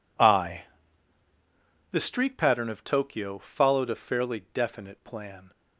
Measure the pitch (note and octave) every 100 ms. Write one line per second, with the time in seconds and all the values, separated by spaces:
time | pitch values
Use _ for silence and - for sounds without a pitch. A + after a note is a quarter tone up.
0 | _ - A2+ G2 F2 F2 - _ _ _
1 | _ _ _ _ _ _ _ _ _ F3+
2 | - - C4 - D3+ A#2+ A#2 G#2+ - C#3
3 | C#3 A2 G2+ G2 - - C3+ C3+ B2 A2
4 | - B2 B2 A2+ F#2 - A#2 - G2 G2+
5 | - A2 G#2 F#2+ F#2+ _ _